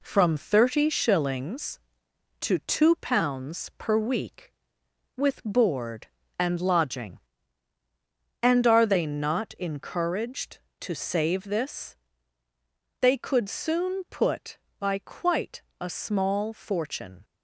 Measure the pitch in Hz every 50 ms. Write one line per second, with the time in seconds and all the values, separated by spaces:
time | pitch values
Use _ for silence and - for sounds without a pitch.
0 | _ - - 202 185 165 160 147 - - - 208 240 254 - 294 294 302 - -
1 | - - 202 165 143 139 135 127 127 151 220 294 - - - _ _ _ _ _
2 | _ _ _ _ _ _ _ _ - - 196 156 _ - - - 302 320 339 _
3 | - - 254 208 170 147 135 131 131 139 170 - - - _ _ - - 214 220
4 | 214 233 262 190 123 - _ - - _ _ _ _ _ _ _ _ _ _ _
5 | _ _ _ - 277 285 - - _ 214 196 247 233 190 143 127 120 117 113 113
6 | - _ _ _ _ _ _ - 180 175 180 165 180 185 180 170 160 127 - 131
7 | 117 98 90 - _ _ _ _ _ _ _ _ _ _ _ _ _ _ _ _
8 | _ _ _ _ _ _ _ _ - 247 254 247 233 240 226 226 233 202 196 180
9 | 160 151 147 147 147 151 160 185 226 _ - - - 160 151 143 - - - 175
10 | 170 170 175 208 226 233 262 - - _ - _ _ _ _ _ - - 165 -
11 | - - - 170 151 165 180 190 - 202 202 214 262 285 - - - - - _
12 | _ _ _ _ _ _ _ _ _ _ _ _ _ _ _ _ _ _ _ _
13 | - 254 277 254 - - 277 247 208 196 - - - - 320 339 359 370 381 392
14 | 359 _ - - 226 165 127 - _ - - _ _ _ _ _ 202 196 196 196
15 | _ - - - - 349 339 214 139 _ - - _ _ _ _ 180 180 - -
16 | - - 208 196 190 196 196 202 208 220 220 - - - 208 175 156 - - -
17 | 107 92 92 90 101 _ _ _